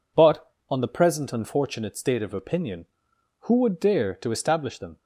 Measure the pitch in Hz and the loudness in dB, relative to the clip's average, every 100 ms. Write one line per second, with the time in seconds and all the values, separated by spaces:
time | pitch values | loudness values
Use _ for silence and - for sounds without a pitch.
0 | _ - 156 143 _ _ _ 135 120 - | _ 6 6 6 _ _ _ -4 -4 2
1 | 175 151 131 117 104 143 135 - 107 - | 2 2 -6 -6 -2 -2 -2 -6 -8 -4
2 | - 123 104 98 - 175 147 87 - _ | -2 -2 -2 -8 -6 -6 -4 -10 -14 _
3 | _ _ _ _ - 240 247 175 202 185 | _ _ _ _ 0 2 2 0 0 2
4 | 101 92 120 110 - 160 135 - 87 78 | 0 -4 -4 -2 0 -2 -2 -10 -16 -16